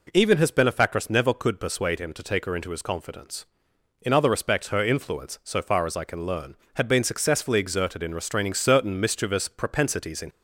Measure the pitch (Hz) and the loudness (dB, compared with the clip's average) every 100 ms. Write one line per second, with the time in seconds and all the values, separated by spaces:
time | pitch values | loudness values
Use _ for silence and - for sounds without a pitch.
0 | - 180 220 175 160 - 127 - 110 107 | 4 4 6 6 4 4 2 4 2 2
1 | - 110 127 120 123 98 87 - 90 85 | 2 2 2 2 0 0 -6 -2 -2 -2
2 | 85 - - 98 95 90 87 82 - 87 | -6 -10 -4 -4 -2 -6 -6 -8 -6 -6
3 | - 78 - - - _ _ _ _ _ | -8 -16 -14 -14 -14 _ _ _ _ _
4 | 123 139 147 104 - 101 - 104 104 135 | 2 4 4 2 0 -2 0 0 2 0
5 | - 76 - - - 92 - 98 82 85 | -2 -8 -8 -16 -6 -6 0 0 0 -4
6 | 80 85 87 87 67 - _ - 117 127 | -8 -8 -4 -6 -8 -18 _ -6 2 2
7 | 120 - - 147 - 110 95 95 92 82 | 2 -2 0 0 2 0 0 -2 -2 -4
8 | 82 85 - 107 101 95 - 131 107 95 | -6 -6 -4 -2 -2 0 4 4 2 -2
9 | 110 - 110 98 - - 117 - 143 - | -2 -2 -2 -2 -4 -6 -6 -2 -2 -2
10 | - 80 80 _ | -8 -10 -12 _